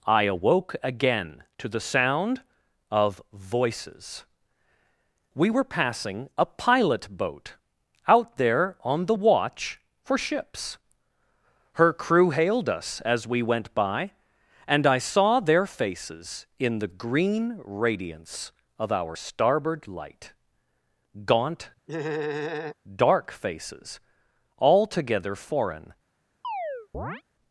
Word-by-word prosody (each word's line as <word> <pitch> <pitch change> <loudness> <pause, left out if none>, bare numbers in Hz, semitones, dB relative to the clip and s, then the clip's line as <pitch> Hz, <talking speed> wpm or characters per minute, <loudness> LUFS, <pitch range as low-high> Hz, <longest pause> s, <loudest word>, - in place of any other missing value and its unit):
I 110 -1 +5
awoke 100 - +2
again 120 - -1 0.2
to - - -7
the - - -4
sound 150 - +1 0.5
of 105 -3 +1
voices. 115 +4 -5 1.1
We 170 - +3
were 270 +4 +2
passing 260 - -3
a - - +4
pilot 255 - +2
boat - - -7 0.5
out 230 0 +6
there 170 +10 +2
on 145 - -1
the 225 - +4
watch 220 0 +2 0.2
for 270 0 0
ships. 295 -2 -5 1.0
Her 165 0 +6
crew 175 +3 +5
hailed 195 +10 +1
us - - -4
as 115 -1 0
we 120 0 0
went 115 -2 -2
by, 135 - -1 0.6
and 145 0 +3
I 130 -2 +6
saw 205 - +4
their 175 -4 +4
faces 85 - -7
in 120 -3 0
the 105 0 -4
green 190 - -1
radiance 100 -6 -4 0.3
of - - -5
our 80 0 -2
starboard 155 - -1
light 90 -5 -14 0.9
gaunt, 120 +11 +1 1.3
dark - - +4
faces, - - -9 0.6
altogether 175 - +3
foreign. 100 - -5
135 Hz, 105 wpm, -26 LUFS, -, 1.3 s, out